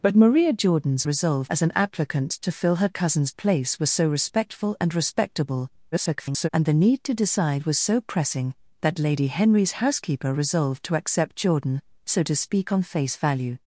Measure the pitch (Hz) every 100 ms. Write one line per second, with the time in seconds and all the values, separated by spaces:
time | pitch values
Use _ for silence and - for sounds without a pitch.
0 | 202 208 226 285 339 226 190 160 143 131
1 | 143 147 170 139 131 - 165 185 202 -
2 | 151 143 165 - - - 175 175 196 -
3 | 175 156 143 - 208 165 127 - 151 -
4 | 160 147 - 220 220 - 208 208 175 170
5 | 156 - 208 - 139 131 127 - - 165
6 | - 151 - 139 165 160 160 151 196 269
7 | - 233 208 - 156 143 156 147 - 233
8 | - 185 139 135 127 - - _ 156 160
9 | 151 143 139 139 220 214 190 - 254 285
10 | - 139 135 139 147 170 139 131 - 160
11 | - - 160 - 190 156 135 135 - -
12 | - 196 156 147 - 202 185 196 180 165
13 | 135 - 151 135 123 123 _